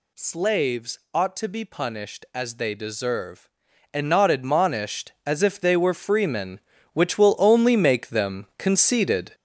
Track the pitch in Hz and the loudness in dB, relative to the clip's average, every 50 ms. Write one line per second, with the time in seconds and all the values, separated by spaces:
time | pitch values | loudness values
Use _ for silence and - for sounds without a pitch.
0 | _ _ _ - - - - 165 185 214 220 185 147 131 123 120 117 123 - _ | _ _ _ -12 -12 -10 -6 -2 0 0 2 2 0 0 -2 -4 -8 -10 -14 _
1 | _ _ - 160 185 190 190 - 220 196 185 226 220 _ - - 139 120 113 107 | _ _ -2 -2 -2 -2 -2 -6 -8 -6 -6 -8 -10 _ -8 -6 -6 -6 -6 -8
2 | 104 104 - - - _ - 127 127 120 117 117 120 107 104 104 107 110 107 - | -10 -10 -12 -18 -20 _ -8 -8 -8 -8 -6 -4 -4 -4 -4 -4 -8 -8 -8 -6
3 | 127 123 120 110 92 90 90 - _ _ _ _ _ _ _ _ _ _ - 147 | -4 -2 -2 -4 -6 -8 -14 -20 _ _ _ _ _ _ _ _ _ _ -6 -6
4 | 147 147 165 190 202 185 151 131 127 131 143 160 185 180 131 107 104 104 - - | -2 0 2 2 4 4 2 0 0 0 2 2 2 2 0 -4 -6 -6 -8 -12
5 | - - _ _ _ 143 151 147 196 202 - - - 180 180 175 175 180 175 - | -12 -16 _ _ _ -4 -2 0 0 -2 0 0 0 2 2 4 2 0 0 -2
6 | - - 202 220 208 165 123 107 95 92 92 - _ _ _ _ _ _ _ 151 | -2 0 0 0 2 0 -2 -4 -6 -8 -10 -14 _ _ _ _ _ _ _ 0
7 | 170 170 - - 208 208 - - 190 208 226 233 233 240 240 220 175 143 127 120 | 0 0 4 4 4 4 6 4 4 6 6 6 6 4 4 4 4 4 2 2
8 | - - - 110 101 98 98 95 101 _ _ - - 190 98 - - - 247 240 | -2 -2 -2 0 0 0 -4 -8 -12 _ _ -4 -2 0 2 2 2 0 2 0
9 | 196 131 104 92 87 - - _ | 2 0 0 -2 -2 -8 -18 _